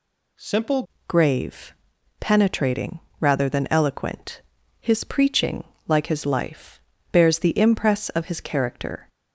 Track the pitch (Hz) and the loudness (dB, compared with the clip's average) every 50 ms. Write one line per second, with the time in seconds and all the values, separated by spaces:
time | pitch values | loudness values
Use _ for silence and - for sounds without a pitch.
0 | _ _ _ _ _ _ _ _ - - - 226 226 - 277 262 220 _ _ _ | _ _ _ _ _ _ _ _ -8 -2 -2 -2 0 0 -2 -2 -2 _ _ _
1 | _ - - 170 160 147 131 131 80 - - - - - - _ _ _ _ _ | _ 0 2 2 4 4 2 0 -4 -6 -10 -14 -20 -20 -20 _ _ _ _ _
2 | _ _ _ _ - - 214 208 208 190 - - 147 131 127 - - - - 165 | _ _ _ _ 0 2 4 4 4 2 0 -2 -2 -2 -2 -4 -6 -8 -10 -14
3 | _ _ _ _ - 147 139 139 139 135 - 139 139 - - 160 151 143 - - | _ _ _ _ 0 2 2 2 0 0 0 -2 0 2 2 2 2 0 -2 -4
4 | - - - - _ - - - _ _ _ _ _ _ _ _ _ - 220 - | -6 -6 -6 -8 _ -16 -16 -16 _ _ _ _ _ _ _ _ _ 0 0 0
5 | - _ - - 277 277 - - - - - - - - _ _ _ - 156 151 | -2 _ 0 0 0 2 2 -2 -2 -2 -6 -8 -10 -14 _ _ _ 0 0 0
6 | - - 160 147 - 143 139 123 - - - - - - - _ _ _ _ _ | 2 0 -4 -2 0 -2 -2 -2 -2 -6 -10 -16 -20 -20 -20 _ _ _ _ _
7 | _ _ - 175 170 165 160 - - 175 - - 214 226 226 - - 214 208 - | _ _ 4 4 6 6 4 2 0 0 2 4 4 4 2 2 0 0 0 0
8 | - - - 214 165 - 170 - - - - 139 127 123 - _ - - - - | -4 -4 -4 -4 -2 -2 -8 -8 -6 -4 -2 -2 -2 -2 -6 _ -10 -10 -10 -10
9 | - _ _ _ _ _ | -14 _ _ _ _ _